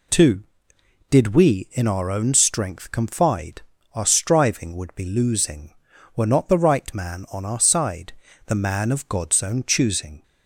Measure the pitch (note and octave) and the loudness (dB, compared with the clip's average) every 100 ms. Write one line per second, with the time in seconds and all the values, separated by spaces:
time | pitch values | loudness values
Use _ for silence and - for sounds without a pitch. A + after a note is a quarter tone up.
0 | _ - D#3 F#2+ - _ _ _ _ _ | _ 4 4 4 -8 _ _ _ _ _
1 | _ C#3 G#2+ A#2 F#3 F#2+ - - A#2 G2 | _ 4 6 4 4 2 -4 -2 0 0
2 | F#2 G2+ A#2 C3+ - - F#2+ E2+ - - | -2 -2 0 2 0 -2 -6 -8 -10 -6
3 | A2+ - E3+ F#2+ D#2 - - _ _ A#2 | -6 0 0 0 -8 -16 -20 _ _ -6
4 | G#2 - - E3 C3 - E2+ F2 F2+ - | 0 0 2 2 2 0 -10 -10 -10 -8
5 | F#2 G#2+ B2 G#2+ - D2 D2+ _ _ _ | -4 -2 0 -2 -4 -8 -16 _ _ _
6 | - - A2 C#3 - F3+ E3 C#3 - G#2 | -12 -4 2 0 2 2 4 2 -4 -10
7 | F2 F2 F#2+ G2 G2 A#2+ - F3 C3 E2+ | -8 -10 -10 -10 -8 0 2 2 -2 -6
8 | E2+ - _ _ - G#2 G2 G2 A2 C#3 | -14 -20 _ _ -4 -2 0 -2 -2 -4
9 | - F#2+ D#2+ - F#2+ B2 - - A#2+ F#2 | -4 -6 -2 -2 -2 -6 -2 0 2 0
10 | D2+ D2+ _ _ | -8 -20 _ _